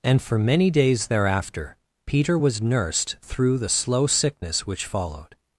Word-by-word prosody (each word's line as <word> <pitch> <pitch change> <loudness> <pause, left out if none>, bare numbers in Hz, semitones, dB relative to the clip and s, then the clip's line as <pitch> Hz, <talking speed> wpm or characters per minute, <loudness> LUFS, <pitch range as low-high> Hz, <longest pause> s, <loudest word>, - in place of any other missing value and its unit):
And 130 +1 +4
for 115 -3 -3
many 155 +13 +3
days 130 -8 +2
thereafter 100 -4 -2 0.3
Peter 145 +4 +1
was 140 -9 0
nursed 115 -8 -1
through 130 0 -1
the 110 -5 -6
slow 125 +3 +2
sickness 135 - 0
which 95 -3 -6
followed. 80 -5 -8
125 Hz, 150 wpm, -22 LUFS, 100-140 Hz, 0.3 s, And